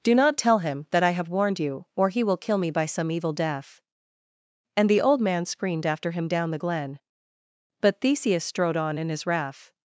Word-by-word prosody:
'Do 235 +1 +5
not 290 +3 +5
tell 230 -1 +5
him 150 -4 -5
that 175 0 +4
I 175 - +5
have 175 -1 -4
warned 195 +1 0
you, 145 +1 -4
or 195 +1 +4
he 235 +5 -1
will 190 -4 +1
kill 215 -3 -1
me 175 -3 -1
by 160 0 0
some 160 +1 -3
evil 165 -1 -2
death;' 150 -3 -5 0.9
and 210 0 +4
the 210 -1 +5
old 280 0 +4
man 180 -5 0
screamed 175 -3 -4
after 160 +2 -2
him 170 -1 -4
down 170 -1 -1
the 155 - -4
glen; 150 -4 -5 0.8
but 200 -1 +3
Theseus 260 - +1
strode 170 -2 -1
on 155 -1 -2
in 160 +1 -4
his 155 0 -5
wrath. 160 -6 -3
175 Hz, 210 wpm, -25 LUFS, 160-200 Hz, 0.9 s, Do